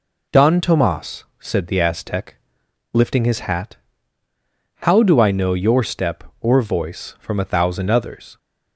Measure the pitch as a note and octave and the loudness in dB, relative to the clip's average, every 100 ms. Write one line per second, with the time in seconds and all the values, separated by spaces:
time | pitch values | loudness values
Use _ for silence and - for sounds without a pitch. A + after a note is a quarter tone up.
0 | _ _ _ C3+ D3 F3 E3+ D#3 A2 D2 | _ _ _ 2 4 2 0 0 0 -2
1 | - - _ _ - G#2+ F2 F#2 E2+ E2 | -10 -18 _ _ -4 -4 -2 0 0 -2
2 | - F#2 - _ _ _ _ _ _ A#2 | -8 -8 -8 _ _ _ _ _ _ 0
3 | A#2 B2+ A#2 A#2 - F2+ A2+ - _ _ | 2 0 0 -2 -4 -6 -6 -18 _ _
4 | _ _ _ _ _ _ _ _ - G3 | _ _ _ _ _ _ _ _ 2 4
5 | G#3 C#3 G#2+ G2 F#2 F#2 G2+ B2+ A#2 - | 4 4 4 2 0 0 2 2 0 -4
6 | F2+ E2+ - _ A2+ C3 A2 F2+ D#2+ F2 | -4 -4 -16 _ 0 0 2 -4 -4 -10
7 | - - - G2+ F#2+ F2 F2+ F2+ F#2+ A#2+ | -16 -16 -6 -4 0 0 0 -2 0 0
8 | - - - - _ _ _ | -2 -16 -20 -20 _ _ _